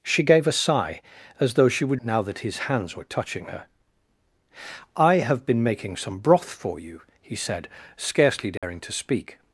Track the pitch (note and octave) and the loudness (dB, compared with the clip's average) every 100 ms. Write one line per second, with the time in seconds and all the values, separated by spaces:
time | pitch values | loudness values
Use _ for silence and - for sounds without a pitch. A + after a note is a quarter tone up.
0 | - - D3+ D#3+ D#3 - - C#3+ D#2+ D#2+ | 0 0 6 6 6 0 2 0 0 -8
1 | - - - - C3+ - C3 - C#3 C3 | -16 -20 -20 -4 0 4 4 4 -2 -2
2 | A#2 A2 G2+ G2 A2+ - - B2+ F2+ - | 0 -2 -2 -6 -8 -6 -2 -2 -4 -10
3 | - - - F#2 E2 F2 - _ _ _ | -6 -6 -6 -10 -10 -14 -16 _ _ _
4 | _ _ _ _ _ - - - - - | _ _ _ _ _ -20 -18 -18 -12 2
5 | D#3+ F#3 B2+ C3 - A#2 A#2 G#2+ G#2 F2+ | 4 4 2 0 2 2 2 0 -6 -8
6 | - G2 B2 E3+ - - G2 D#2+ E2 E2 | -8 -2 4 4 4 -8 -8 -8 -12 -16
7 | - _ - G#2+ - F2 - - - - | -20 _ -10 -8 -6 -6 -8 -18 -20 -10
8 | - - C#3+ - G#2 F#2+ F2+ F2 - - | -4 2 2 2 -6 -6 -8 -10 -10 -12
9 | - A#2 D#2 - _ | -4 -4 -4 -20 _